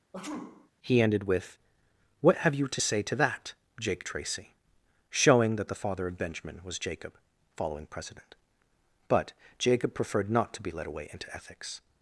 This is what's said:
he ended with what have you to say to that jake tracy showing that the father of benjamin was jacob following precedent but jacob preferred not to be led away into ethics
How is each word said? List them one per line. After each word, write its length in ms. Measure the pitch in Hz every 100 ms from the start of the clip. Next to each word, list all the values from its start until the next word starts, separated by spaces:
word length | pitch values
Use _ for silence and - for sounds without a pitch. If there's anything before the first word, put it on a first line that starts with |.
| _ 190 294 294 - - _ _
he 180 | - 123
ended 240 | 110 104
with 360 | 98 90 - - _ _ _ _ _ _
what 160 | 156 -
have 180 | 165 143
you 120 | 139
to 140 | -
say 220 | - 107
to 140 | 101 120
that 360 | 139 - - - _ -
jake 240 | 110 92
tracy 520 | - 73 - - - _ _ _ _ _ _
showing 440 | - 151 123 113 110
that 120 | 98
the 80 | 98
father 320 | 104 92 90
of 80 | 90
benjamin 460 | 87 80 82 78
was 140 | 90 85
jacob 400 | 90 80 82 _ _ _ _ -
following 300 | 82 76 76
precedent 480 | - - - _ - _ _ _ _ _ _ _
but 240 | 113 76 _ - _
jacob 360 | 123 123 127
preferred 360 | - 117 107 101
not 220 | 113 -
to 80 | -
be 80 | 90
led 160 | 82 78
away 220 | 78 76
into 220 | 85 -
ethics 460 | - - - - - _ _